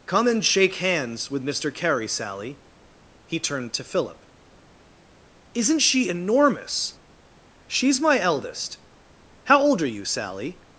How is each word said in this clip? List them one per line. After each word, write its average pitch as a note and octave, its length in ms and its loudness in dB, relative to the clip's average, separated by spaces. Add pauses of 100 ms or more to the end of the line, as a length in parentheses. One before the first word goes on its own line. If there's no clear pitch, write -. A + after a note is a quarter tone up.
"Come A3 220 2
and A3+ 160 2
shake F#3+ 320 2
hands D3 560 -2
with C3+ 120 -4
Mister C#3+ 260 -4
Carey, C#3 380 -2
Sally." G#2+ 520 -8 (680)
He E3 140 -6
turned B2+ 340 -6
to C3 100 -6
Philip. B2 420 -4 (1300)
"Isn't A#3+ 260 2
she B3+ 300 2
enormous? F#3 880 0 (720)
She's C4 340 0
my D4 180 4
eldest. C#3+ 580 -2 (680)
How C#4+ 140 6
old C#4 220 4
are A#2+ 160 -2
you, G2 80 -10
Sally?" G#2+ 560 -8 (180)